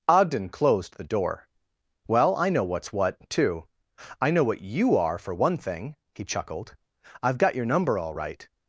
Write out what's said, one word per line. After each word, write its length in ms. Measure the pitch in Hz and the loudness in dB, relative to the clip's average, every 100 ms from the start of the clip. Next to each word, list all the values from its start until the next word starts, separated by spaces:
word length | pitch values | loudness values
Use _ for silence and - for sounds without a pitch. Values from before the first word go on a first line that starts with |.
| - | 6
Ogden 420 | 180 185 127 95 | 6 4 0 -6
closed 480 | - 147 104 85 - | 0 2 2 0 -14
the 60 | |
door. 440 | 78 107 85 80 _ _ _ _ _ _ - | -4 -2 -2 -4 _ _ _ _ _ _ 0
"Well, 280 | 113 151 | 2 4
I 140 | 190 185 | 2 0
know 140 | 160 | 0
what's 280 | 92 87 - | 0 -4 -4
what, 380 | 104 95 - - | -2 -2 -2 -6
too. 380 | - 120 82 - _ _ _ - - | 0 0 -2 -12 _ _ _ -20 0
I 120 | 135 | 2
know 120 | 170 | 2
what 180 | 123 104 | 0 -2
you 360 | 95 110 247 120 | -6 -2 2 2
are 220 | 82 85 | 2 -4
for 160 | - | -8
one 220 | 87 143 185 | -2 0 0
thing." 380 | - 85 127 151 _ | -6 -8 -10 -14 _
He 100 | - | -14
chuckled. 500 | 101 101 - 80 - - _ _ - - | -6 -6 -6 -10 -12 -20 _ _ -20 -4
"I've 160 | 123 131 | -2 2
got 160 | 190 | 0
your 140 | 127 117 | 0 0
number 320 | 156 160 104 | 0 2 0
all 160 | 82 | -2
right." 340 | 78 76 78 - _ | -6 -8 -10 -20 _